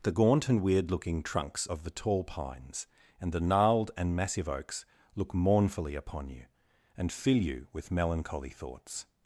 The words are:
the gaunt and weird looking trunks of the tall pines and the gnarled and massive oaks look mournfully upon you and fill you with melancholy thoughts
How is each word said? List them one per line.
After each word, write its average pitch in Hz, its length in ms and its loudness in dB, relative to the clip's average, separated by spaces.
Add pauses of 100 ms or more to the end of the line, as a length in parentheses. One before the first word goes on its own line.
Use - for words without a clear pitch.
the 107 80 0
gaunt 113 380 6
and 120 140 4
weird 92 320 4
looking 82 300 -2
trunks - 440 -4
of 80 180 -6
the 82 80 -8
tall 98 320 -2
pines 65 640 -10 (320)
and 87 140 -4
the 85 80 -2
gnarled 107 560 4
and 87 180 0
massive 92 320 -2
oaks - 380 -8 (300)
look 98 180 -4
mournfully 95 640 2
upon 71 340 -8
you 62 160 -14 (540)
and 90 120 0
fill 131 280 2
you 67 340 -2
with - 180 -10
melancholy 82 600 -2
thoughts - 560 -14 (180)